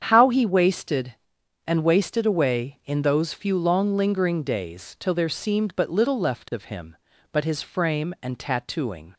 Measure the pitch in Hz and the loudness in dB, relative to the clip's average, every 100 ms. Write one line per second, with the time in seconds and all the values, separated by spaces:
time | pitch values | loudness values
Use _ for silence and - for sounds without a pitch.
0 | - 226 262 254 220 185 180 - - 139 | 6 6 8 4 2 4 4 0 -4 -4
1 | 123 - _ _ _ _ - 165 156 175 | -4 -14 _ _ _ _ -2 0 4 2
2 | - 233 220 175 135 120 127 - - 143 | 2 -2 0 2 2 0 -4 -12 -6 0
3 | 143 147 160 - 196 190 170 180 202 196 | 2 2 -2 -4 -2 0 2 2 2 0
4 | 202 190 180 170 135 110 85 87 - - | 0 0 0 0 -2 -2 -4 -10 -16 -8
5 | 190 175 165 - - 208 214 - 160 180 | -4 -2 -2 -4 -2 -2 -2 -2 -2 0
6 | 240 262 165 117 - 113 - 95 82 82 | 0 0 -2 -4 -8 -10 -8 -12 -12 -18
7 | _ _ _ 151 147 151 - - 165 151 | _ _ _ -4 -2 -6 -6 -2 -2 -2
8 | 160 170 127 123 - 127 - - 127 85 | -4 -6 -8 -8 -4 -4 -4 -4 -4 -6
9 | 80 | -12